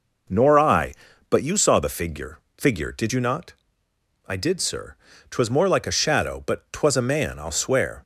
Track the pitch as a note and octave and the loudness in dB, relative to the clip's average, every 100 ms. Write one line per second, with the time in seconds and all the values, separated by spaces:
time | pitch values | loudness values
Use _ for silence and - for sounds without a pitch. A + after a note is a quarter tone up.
0 | _ _ _ G2+ C#3 D3 D3+ F#2 C2+ - | _ _ _ 4 6 6 6 2 0 -10
1 | - _ _ A2 C3 F#3 - G#2+ D2 - | -20 _ _ 0 0 0 2 2 0 -6
2 | E2+ D2 C2+ - _ _ D3 F#2+ B1+ - | -8 -8 -14 -16 _ _ -2 -2 -8 -6
3 | A2 B2+ B2 D3 - _ _ _ _ _ | -4 -2 -2 -4 -10 _ _ _ _ _
4 | _ _ - F#2+ D3 F#3 - A1+ - - | _ _ -12 -6 -4 -2 -4 -6 -12 -20
5 | _ - _ - A2+ C3+ F#3+ C#3+ - - | _ -20 _ -2 0 2 2 2 0 -2
6 | - C3+ D2 C#2 - G#2+ _ - D3+ C3 | 0 0 -2 -6 -4 -6 _ 0 2 2
7 | B2 D3+ F#2 C2+ D#2 - - B2+ D2+ A1+ | 0 -2 -4 -6 -8 -6 0 0 0 -6